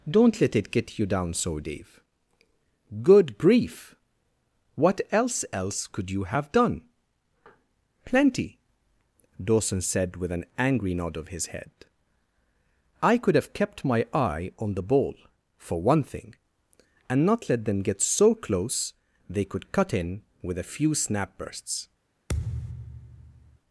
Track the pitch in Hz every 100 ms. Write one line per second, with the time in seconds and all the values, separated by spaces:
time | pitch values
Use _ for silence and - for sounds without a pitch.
0 | - 196 240 - 131 113 98 120 - -
1 | 98 95 87 85 90 76 76 73 - _
2 | _ _ _ _ _ _ _ _ _ 104
3 | 127 202 160 107 160 240 107 - - _
4 | _ _ _ _ _ _ _ - 165 196
5 | - 202 247 - - 98 95 - - -
6 | 90 95 90 131 147 240 226 87 _ _
7 | _ _ _ _ - _ _ _ _ _
8 | - 254 285 - 92 _ _ _ _ _
9 | _ _ _ - 92 110 - 95 - 101
10 | 92 90 90 87 - - 131 131 98 90
11 | 85 80 76 87 - - - _ - _
12 | _ _ _ _ _ _ _ _ _ _
13 | 175 240 208 147 - - 202 - 143 117
14 | - 156 113 76 90 - 104 98 92 135
15 | 90 - _ _ _ _ - 87 95 156
16 | 127 - 110 _ _ _ _ _ _ _
17 | - 131 175 233 - 123 110 98 98 98
18 | - - 208 226 - 95 95 - - _
19 | _ _ - 92 98 95 - - 190 104
20 | 85 98 _ _ 87 87 87 - 156 147
21 | - 104 95 - 80 - - - - _
22 | _ _ _ - - - - - - -
23 | - - - - - _ _